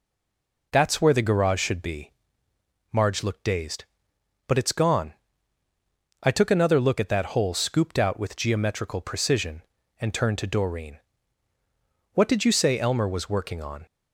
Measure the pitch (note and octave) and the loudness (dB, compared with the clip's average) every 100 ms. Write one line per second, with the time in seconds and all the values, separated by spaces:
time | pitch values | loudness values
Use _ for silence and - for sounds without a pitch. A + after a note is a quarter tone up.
0 | _ _ _ _ _ _ _ C3+ D#3 - | _ _ _ _ _ _ _ 2 4 4
1 | D#3 B2+ A2 G2+ F#2+ F#2+ - F2+ E2+ D2+ | 4 4 4 4 4 2 -2 -4 -4 -8
2 | - _ _ _ _ _ _ _ _ A2+ | -12 _ _ _ _ _ _ _ _ 0
3 | G#2+ G2+ G#2 - - F#2 D#2 - - _ | 0 0 -6 -4 -2 -2 -4 -12 -16 _
4 | _ _ _ _ - B2+ - - E3 C3 | _ _ _ _ -2 0 0 0 0 0
5 | D#2 _ _ _ _ _ _ _ _ _ | -2 _ _ _ _ _ _ _ _ _
6 | _ _ C3+ - G#3 F#3 E3+ D#3 B2+ B2+ | _ _ -2 2 2 4 4 4 2 0
7 | G#2+ G2+ F#2 B2+ G2 E2+ - D#3 D#3+ - | -2 -2 -2 -2 -2 -2 -2 0 0 0
8 | G2+ - G2+ - A#2 A2 G#2+ - G2 F#2+ | 0 -2 -8 -4 -2 0 -2 -4 -8 -8
9 | - - - B2+ E2+ D#2+ _ _ _ _ | -8 -6 0 0 -2 -10 _ _ _ _
10 | A2+ - A#2 G#2 G2 G#2+ F#2+ E2+ D#2 C#2+ | -6 -2 -2 -2 -4 -2 -2 -4 -10 -18
11 | _ _ _ _ _ _ _ _ _ _ | _ _ _ _ _ _ _ _ _ _
12 | _ - G#3+ A#3 A#3+ - D3+ B2+ A#2 B2+ | _ 0 2 2 2 2 2 0 0 0
13 | G2+ F#2 E2 G2+ - E2+ D2+ D2 D#2+ _ | 0 -2 -2 -4 -4 -10 -10 -12 -16 _
14 | _ | _